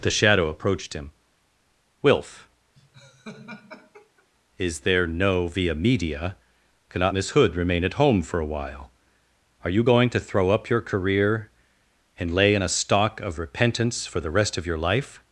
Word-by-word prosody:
The - - 0
shadow 105 -7 +4
approached 90 +4 -4
him. 75 0 -12 0.9
'Wilf, - - +1 2.1
is 85 -6 -4
there 90 +4 +2
no 90 +2 0
via 85 -2 -2
media? 85 - -1 0.5
Cannot 95 +2 -1
Miss 95 -1 -2
Hood 85 - +4
remain 90 0 -1
at 95 - -3
home 140 -11 +4
for 85 +2 -5
a 80 - -4
while? 75 -2 -9 0.7
Are 85 - -4
you 110 +6 +2
going 120 0 +4
to - - 0
throw 95 -2 0
up 110 - 0
your 115 -2 +1
career, 100 +2 0 0.7
and 85 -1 -5
lay 100 +2 +5
in 100 - +1
a 90 - -2
stock 105 +4 +1
of 95 -6 -8
repentance 115 +6 -1
for - - -5
the 80 - -7
rest 105 +2 +1
of 90 -2 -7
your 85 -2 -3
life?' 105 - -2
95 Hz, 155 wpm, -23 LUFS, 85-105 Hz, 2.1 s, lay